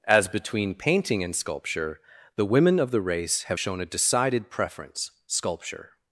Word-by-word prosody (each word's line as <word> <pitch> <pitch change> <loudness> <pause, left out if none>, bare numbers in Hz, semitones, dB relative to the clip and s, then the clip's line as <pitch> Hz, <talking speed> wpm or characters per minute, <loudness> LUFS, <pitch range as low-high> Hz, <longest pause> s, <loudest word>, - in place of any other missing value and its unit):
As - - +7
between 100 -3 -3
painting 175 - +1
and 90 -1 -5
sculpture 80 0 -4 0.4
the 105 - +1
women 160 - +6
of 125 - 0
the 115 -3 +2
race 85 -2 0
have - - -3
shown 95 -2 -3
a 90 - -4
decided 125 +5 +2
preference - - -5
sculpture. - - -4
105 Hz, 155 wpm, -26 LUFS, 90-130 Hz, 0.4 s, As